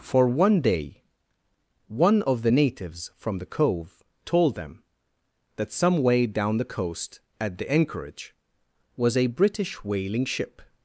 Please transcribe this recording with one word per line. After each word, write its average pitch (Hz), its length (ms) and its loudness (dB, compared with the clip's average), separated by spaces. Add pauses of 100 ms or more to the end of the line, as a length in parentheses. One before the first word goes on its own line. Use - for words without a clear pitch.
For 131 260 2
one 175 340 2
day 85 420 -2 (840)
one 180 360 2
of 120 200 0
the 117 100 2
natives 117 640 0
from 98 240 -6
the 90 60 -10
cove 92 580 -2 (200)
told 170 300 2
them 85 300 -12 (720)
that 110 160 -4
some 175 320 2
way 123 240 4
down 107 300 -2
the 120 140 -4
coast - 480 -6 (200)
at 95 180 -6
the 78 120 -8
anchorage 131 600 -2 (640)
was 120 200 0
a 127 100 2
British 185 580 -2
whaling 101 400 -2
ship." - 380 -6 (240)